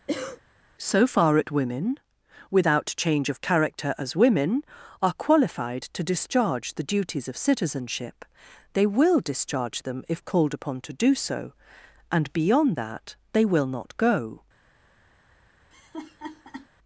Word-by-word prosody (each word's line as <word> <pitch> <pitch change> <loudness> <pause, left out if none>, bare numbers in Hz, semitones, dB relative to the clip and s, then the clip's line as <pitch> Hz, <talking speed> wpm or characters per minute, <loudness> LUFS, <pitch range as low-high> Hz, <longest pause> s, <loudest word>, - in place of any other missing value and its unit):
So 205 +5 +4
far 155 -10 +4
at 155 0 0
women, 145 - -2 0.5
without 170 -6 +3
change 150 -4 +1
of 135 - -6
character 155 -5 +1
as 135 0 -6
women, 225 - +4 0.4
are - - +3
qualified 170 - +1
to 175 - -6
discharge 185 - -1
the 155 - -5
duties 170 -7 -3
of 130 - -8
citizenship, 150 - -2 0.5
they 200 +1 +4
will 290 - +4
discharge 130 - -3
them 130 0 -7
if 165 0 -4
called 165 -6 +1
upon 130 -3 -7
to - - -11
do 260 +4 +4
so, 270 - -5 0.6
and 155 -5 +1
beyond 230 - +3
that 110 -1 -9 0.2
they 220 0 +4
will 160 -9 +2
not 125 -3 -8
go. 215 - 0
160 Hz, 125 wpm, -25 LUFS, 135-215 Hz, 0.6 s, So